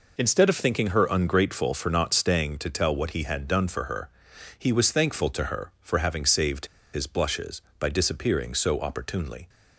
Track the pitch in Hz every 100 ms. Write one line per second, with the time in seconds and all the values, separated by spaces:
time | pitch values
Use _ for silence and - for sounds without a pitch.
0 | _ - 120 - 190 180 131 113 107 104
1 | 98 92 87 92 95 - 65 69 87 85
2 | 82 - - 87 73 76 90 - 82 71
3 | 76 82 76 73 69 95 92 - - 52
4 | - _ - - - - 131 117 117 151
5 | 160 - 71 71 71 - - _ - 82
6 | 85 78 71 - 76 69 - _ _ -
7 | - - 76 - - - _ _ 73 76
8 | 71 - 127 80 60 65 87 73 69 -
9 | 67 95 71 60 90 _ _